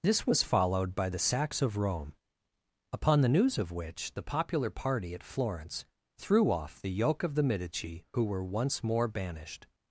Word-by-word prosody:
This 210 +4 +3
was - - +5
followed 95 0 +1
by 95 -1 0
the 90 0 -5
sacks 140 - +1
of 120 -7 +1
Rome, 85 -8 -2 0.8
upon 150 -1 +4
the 130 - +5
news 210 - +4
of 85 - -2
which 85 -1 -7
the - - -6
popular - - -1
party 120 -10 -3
at 90 - -9
Florence 95 -11 -4 0.3
threw 215 +1 +4
off 80 -4 -3
the 95 - -4
yoke 115 +11 +1
of 165 -5 -2
the 150 - +3
Medici, 90 -7 -3
who 120 - +2
were 100 -4 -2
once 110 +9 -1
more 115 +1 +1
banished. 90 -7 -8
105 Hz, 180 wpm, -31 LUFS, 90-135 Hz, 0.8 s, was